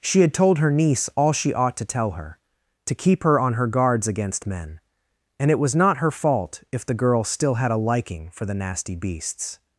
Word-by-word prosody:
She 190 - +4
had 165 -4 +4
told 190 -1 +4
her 155 0 +2
niece 145 -4 +2
all 150 +2 +4
she 145 -1 0
ought 125 0 0
to 115 - -6
tell 110 -3 -2
her, 80 -1 -14 0.5
to - - -1
keep 185 0 +2
her 150 -2 +5
on 130 -2 +1
her 125 +1 -1
guards 125 -2 +1
against 105 0 -4
men, 85 -5 -9 0.6
and 140 +3 +2
it 155 - +3
was 145 +1 +1
not 195 +3 +4
her 160 -1 +1
fault 140 - -2
if 125 -4 -5
the 130 - -3
girl 120 -1 +2
still 135 +5 0
had 125 +1 0
a 110 - 0
liking 110 -8 -3
for 110 - -9
the 100 - -5
nasty 95 -1 -5
beasts. 85 -3 -6
125 Hz, 220 wpm, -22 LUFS, 100-145 Hz, 0.6 s, her